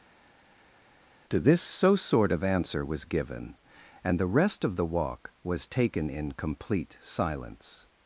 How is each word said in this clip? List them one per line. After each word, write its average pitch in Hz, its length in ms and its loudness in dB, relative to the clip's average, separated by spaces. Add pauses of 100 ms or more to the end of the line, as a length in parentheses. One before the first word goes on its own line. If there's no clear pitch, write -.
(1300)
To 92 120 2
this 151 200 6
so - 360 4
sort 107 340 4
of 90 140 0
answer 87 400 0
was 73 180 -4
given, 65 540 -4 (440)
and 90 160 0
the 92 140 0
rest 170 320 2
of 90 140 -2
the 87 80 0
walk 80 480 -4 (100)
was 87 240 -4
taken 92 420 0
in 73 220 -6
complete 80 680 -6
silence. 67 880 -6 (200)